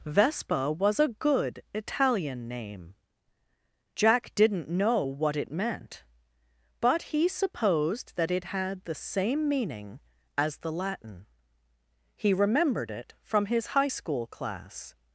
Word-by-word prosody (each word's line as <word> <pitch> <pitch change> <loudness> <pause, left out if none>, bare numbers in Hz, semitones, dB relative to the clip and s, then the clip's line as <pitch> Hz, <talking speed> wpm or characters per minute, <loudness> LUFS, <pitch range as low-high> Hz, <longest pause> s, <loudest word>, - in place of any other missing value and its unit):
Vespa 155 - +2
was 200 +6 +1
a 300 - +5
good 270 +4 0
Italian 205 - 0
name. 105 -7 -9 1.0
Jack 225 +3 +4
didn't 205 -5 +4
know 200 +4 +2
what 145 +2 -1
it 145 - -3
meant, 210 +9 -4 0.7
but 250 +8 +3
he 310 +2 +1
supposed 215 - 0
that 165 0 0
it 180 0 0
had 190 0 -4
the 160 - -4
same 250 - -1
meaning 135 - -3 0.4
as 145 +1 0
the 165 - -5
Latin. 155 - -6 0.9
He 205 -2 +2
remembered 230 - +2
it - - -10
from 210 -2 +1
his 230 0 0
high 275 0 +3
school 145 - -3
class. - - -9
195 Hz, 125 wpm, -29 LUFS, 150-235 Hz, 1.0 s, a